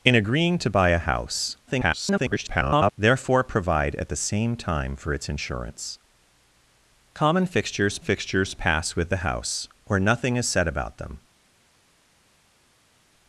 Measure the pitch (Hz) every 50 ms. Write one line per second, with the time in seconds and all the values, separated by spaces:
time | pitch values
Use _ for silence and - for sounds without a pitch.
0 | _ 127 123 117 101 104 123 156 170 175 175 165 - 117 98 98 92 87 85 82
1 | 80 82 64 60 60 - - - - - - _ _ - - 127 127 85 78 -
2 | - - 196 - 131 - 104 - - - - 85 - 143 143 147 175 208 _ -
3 | 101 113 127 131 - - 131 127 127 - - 113 87 87 82 76 73 73 - -
4 | 92 - - - - - 104 104 113 117 120 113 - - 82 73 67 67 69 67
5 | - 80 71 69 - - 73 71 - - 69 62 60 58 - - - - - _
6 | _ _ _ _ _ _ _ _ _ _ _ _ _ _ _ _ _ _ _ _
7 | _ _ _ - 156 151 165 185 185 180 - 110 - - - - 101 101 - -
8 | - - 98 - - - - 95 95 - - - - 95 78 78 - - - 90
9 | 82 85 98 87 85 80 62 58 - - - - - - _ _ _ - 107 95
10 | 95 104 117 - - 127 123 123 117 - - 95 87 85 - 73 60 53 - -
11 | - - - - _ _ _ _ _ _ _ _ _ _ _ _ _ _ _ _
12 | _ _ _ _ _ _ _ _ _ _ _ _ _ _ _ _ _ _ _ _
13 | _ _ _ _ _